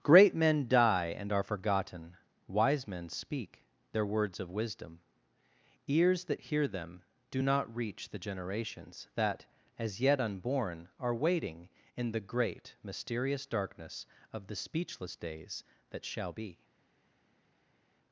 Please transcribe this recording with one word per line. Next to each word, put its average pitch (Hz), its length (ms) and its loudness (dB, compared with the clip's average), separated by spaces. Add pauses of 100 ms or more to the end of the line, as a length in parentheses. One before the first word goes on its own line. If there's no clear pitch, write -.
"Great 185 300 10
men 156 340 4
die 107 480 4
and 101 160 -4
are 101 120 4
forgotten, 95 760 -2 (320)
Wise 120 400 2
men 87 220 -6
speak; - 560 -8 (260)
their 107 140 2
words 104 340 0
of 87 100 -6
wisdom 90 520 -6 (840)
ears 170 360 2
that - 160 -2
hear 151 280 0
them, 90 360 -8 (260)
Do 131 120 -2
not 135 340 0
reach 113 360 -6
the 98 100 -8
generations 95 960 -6
That, 107 300 0 (300)
as 107 240 -6
yet 135 200 4
unborn, 101 680 -2 (100)
are 123 160 0
waiting 117 520 -2 (280)
In 120 160 -2
the 110 80 -2
great, 101 640 -4
mysterious 127 640 -4
darkness - 580 -6 (260)
Of 101 140 -8
the 104 80 -8
speechless - 600 -8
days 82 480 -10 (260)
that - 160 -10
shall 95 260 -6
be! 95 300 -10 (1500)